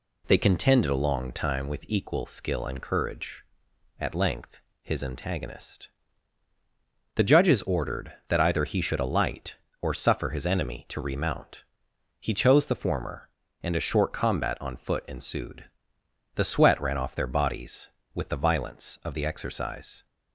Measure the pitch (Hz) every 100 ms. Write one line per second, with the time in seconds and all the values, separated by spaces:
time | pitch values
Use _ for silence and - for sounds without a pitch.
0 | _ _ - 95 101 90 - 135 76 67
1 | 73 67 65 - 76 67 69 73 - 104
2 | - 71 58 - - 65 57 67 - 90
3 | 55 53 - - _ _ _ _ _ _
4 | 73 82 95 60 - - _ _ - 78
5 | 69 64 90 85 58 - - - - _
6 | _ _ _ _ _ _ _ _ _ _
7 | _ - 101 156 190 120 - 87 65 57
8 | - - _ 82 82 82 76 95 - 71
9 | 65 90 80 - - - _ _ 80 76
10 | - 110 76 71 80 95 64 60 - -
11 | 69 67 80 - - - _ _ _ _
12 | _ _ - 110 127 143 - - 95 71
13 | 53 - - _ _ _ 87 82 - 107
14 | 101 - 113 90 58 60 69 62 - 78
15 | - 65 - 73 58 - - _ _ _
16 | _ _ _ - 98 - 147 73 71 69
17 | 65 - 65 73 71 57 60 - - _
18 | _ - - 69 80 80 55 57 - -
19 | - 71 76 - - - 55 52 - -
20 | _ _ _